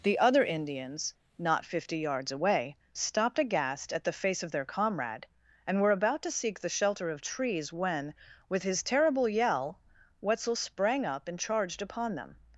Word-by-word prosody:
The 205 +1 +4
other 260 +4 +7
Indians, 145 -2 -3 0.2
not 165 -2 +2
fifty 165 -1 -4
yards 135 -4 -2
away, 145 -1 +1 0.2
stopped 230 +5 +1
aghast 150 - 0
at 165 - -2
the 175 - +1
face 190 0 0
of 175 - -6
their 135 - -2
comrade, 210 +7 -2 0.4
and 185 +2 +2
were 205 +1 +6
about 215 +9 +2
to 345 - -3
seek 225 - -1
the 175 - -3
shelter 200 -2 +1
of 150 -2 -8
trees 175 - -2
when, 165 -4 -2 0.3
with 190 0 0
his 190 -2 +1
terrible 270 -3 +4
yell, 225 +3 +1 0.4
Wetzel 225 +3 +1
sprang 235 +3 +1
up 135 +2 -4
and 175 0 -6
charged 205 -2 -1
upon 225 +2 -4
them. - - -11
190 Hz, 170 wpm, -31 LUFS, 160-225 Hz, 0.4 s, other